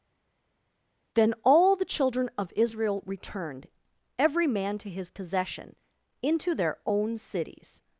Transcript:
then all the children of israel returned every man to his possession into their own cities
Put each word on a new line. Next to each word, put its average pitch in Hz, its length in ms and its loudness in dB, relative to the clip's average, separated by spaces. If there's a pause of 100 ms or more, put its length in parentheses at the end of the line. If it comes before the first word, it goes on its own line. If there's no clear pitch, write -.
(1160)
then 226 280 4
all 359 340 6
the 381 80 -2
children 254 540 0
of 190 180 -6
israel 220 480 0
returned 175 640 -8 (500)
every 311 300 2
man 208 320 -2
to 208 100 -10
his 180 220 -8
possession 180 640 -6 (480)
into 320 320 0
their 175 300 0
own 214 320 -2
cities - 640 -8 (180)